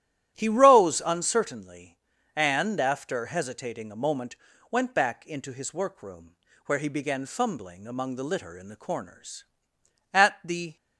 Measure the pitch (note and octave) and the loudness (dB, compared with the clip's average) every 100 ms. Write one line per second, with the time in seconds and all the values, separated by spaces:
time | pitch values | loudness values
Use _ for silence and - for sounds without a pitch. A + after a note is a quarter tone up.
0 | _ _ _ - A3 A3 C4+ B3 F3 - | _ _ _ -4 -2 8 10 10 8 0
1 | E3 E3+ E3+ A#3 A3+ A#2+ F#2 F2 F2+ _ | -2 -2 0 0 -2 -8 -14 -18 -20 _
2 | _ _ _ - D3+ C#3 G3 F#3 C3 C#3+ | _ _ _ 0 0 2 0 0 0 0
3 | - B2+ A#2 E3+ B2+ A#2+ B2 A2+ A2 G#2 | -4 -6 -4 -4 -6 -8 -10 -10 -12 -4
4 | D3 C#3 B2 - _ _ _ B3 B3+ E3 | -2 -2 -6 -14 _ _ _ -4 0 0
5 | B2+ A2+ - D3+ C#3 B2+ B2+ D#3 F#3+ - | 0 -2 -10 -10 -10 -10 -10 -4 -6 -6
6 | G2 F2 E2+ _ _ _ - C#3+ D3+ C#3+ | -16 -16 -20 _ _ _ -4 -2 -2 -4
7 | C#3+ C3+ C3+ - A#3+ D3 F2+ F2+ G#2+ B2+ | -4 -4 -6 -2 -2 -2 -10 -14 -10 -6
8 | C3 B2+ C#3 F#3 F2 F2 F#2+ G#2+ - D#3+ | -6 -6 -4 -4 -6 -14 -16 -16 -8 -8
9 | F2+ - - - _ _ _ _ _ _ | -8 -18 -18 -18 _ _ _ _ _ _
10 | _ F#3+ G3 - E3+ F3 E3+ D3+ _ | _ 4 4 4 -6 -6 -6 -12 _